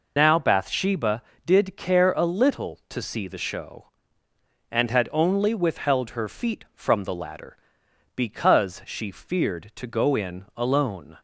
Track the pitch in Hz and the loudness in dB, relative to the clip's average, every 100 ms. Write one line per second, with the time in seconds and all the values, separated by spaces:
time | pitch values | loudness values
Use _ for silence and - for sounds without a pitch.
0 | _ 143 156 160 131 98 - - 190 185 | _ 4 4 4 4 2 2 -4 -2 0
1 | 113 107 _ _ - 190 190 - - 180 | 0 -2 _ _ 2 2 2 -8 0 4
2 | 185 156 170 185 277 - 95 78 _ 123 | 4 2 -2 2 2 2 -8 -8 _ -8
3 | - 117 92 90 - 92 78 80 - _ | -6 -6 -6 -6 -6 -6 -10 -16 -20 _
4 | _ _ _ _ _ _ _ 120 123 123 | _ _ _ _ _ _ _ -2 2 2
5 | 120 156 170 196 208 226 170 - - 131 | 2 2 2 2 0 0 -2 -2 0 0
6 | 120 120 107 - 233 - - _ - 107 | -2 -6 -6 -4 -6 -6 -12 _ 0 0
7 | 98 90 78 78 65 _ _ _ _ _ | 0 -6 -8 -10 -16 _ _ _ _ _
8 | _ - 120 - 185 143 95 - - - | _ -4 -4 2 4 4 2 -6 -12 -8
9 | 107 - - 185 127 85 101 - 117 110 | -8 -10 -4 -2 0 -2 -10 -14 -4 0
10 | 131 127 95 90 92 - 123 143 131 95 | 2 2 -2 -8 -12 -4 0 2 2 -4
11 | 73 80 | -12 -20